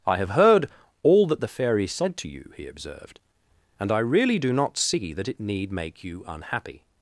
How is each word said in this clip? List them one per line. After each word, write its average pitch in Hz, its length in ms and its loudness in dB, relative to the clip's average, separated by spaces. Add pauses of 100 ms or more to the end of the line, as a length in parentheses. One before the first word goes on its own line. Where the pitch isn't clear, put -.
"I 92 100 2
have 95 140 -2
heard 190 400 6 (320)
all 190 240 6
that 156 160 -2
the 110 60 -4
Fairy 113 380 0
said 175 320 -4
to - 100 -12
you," 69 280 -14
he 71 100 -12
observed, 71 540 -16 (580)
"and 101 140 -2
I 107 60 2
really 196 400 2
do 127 160 0
not 139 240 0
see 160 340 -2
that 98 160 -6
it - 140 -8
need 101 320 -4
make 82 320 -8
you 87 240 -10
unhappy. 78 560 -10 (180)